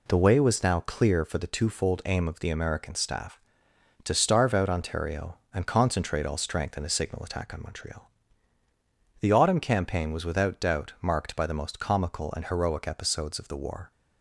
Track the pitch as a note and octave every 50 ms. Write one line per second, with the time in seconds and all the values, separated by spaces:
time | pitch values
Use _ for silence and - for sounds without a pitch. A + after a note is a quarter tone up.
0 | _ - G#2 F2+ F2+ G2 A#2 C#3+ C#3+ B2 A2 - - F#2 F2+ E2+ - - - -
1 | B2 A2 F#2 E2+ D#2+ - - - F2+ - - - A2+ A2 - - G2 F#2+ F#2 F2
2 | - - F#2+ F2+ F2 E2 D#2+ - - F2 D#2+ D#2 E2 E2 D#2 D2+ - - D#2+ -
3 | - - - - - - - _ _ _ _ _ _ _ _ _ _ _ _ _
4 | - - F2 - - - G#2+ A2+ B2+ B2+ G#2 G2 F#2+ F#2 F2+ F2 E2+ - - D#2+
5 | D#2 D2+ D2+ D2+ D#2+ E2+ - _ _ _ - F#2 F2 - - A2 B2 A#2+ - G2
6 | F2 - - D2 C#2+ D2 D2 C#2+ - - - F2 D2 - - D2 D2 D2 - -
7 | D#2 - - - - - - - - - - - - - - - - - - -
8 | - _ _ _ _ _ _ _ _ _ _ _ _ _ _ _ _ _ _ _
9 | _ _ _ - - G2+ G#2+ A#2 D3+ F#3 F#3 D#3+ - - A#2+ G2 F2 - - F2
10 | D#2 D#2 D#2+ D#2+ E2+ E2+ E2 F#2+ G2 F#2+ F2 _ - F2+ E2 D2 - - - _
11 | - E2+ E2 D2+ - - - - D#2+ D#2+ D#2 D2+ D2 - - - - - G2+ G2
12 | F#2 F2 - - D#2+ - - E2 E2+ - F#2 F2 F2 E2+ D#2 D2+ - D2+ D#2 -
13 | - - - - D#2 D2+ - - - - D#2 C#2 C#2+ C2+ - - F2 - _ _
14 | _ _ _ _